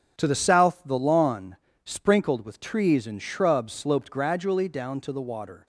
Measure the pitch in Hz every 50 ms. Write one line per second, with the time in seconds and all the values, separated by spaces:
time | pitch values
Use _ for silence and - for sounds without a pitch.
0 | _ _ _ - - 147 139 - - - 185 180 180 175 - - _ 139 135 127
1 | 131 147 160 165 160 139 117 101 95 92 95 _ _ _ _ _ _ - - -
2 | _ 202 202 208 - - 135 113 104 110 - _ - - - 220 202 180 151 131
3 | 107 113 107 98 - - - - 190 170 156 131 113 104 - - - 147 143 139
4 | - - - 131 139 151 175 180 175 196 190 185 190 190 139 135 123 127 139 139
5 | - - 135 135 131 120 117 110 104 92 92 - _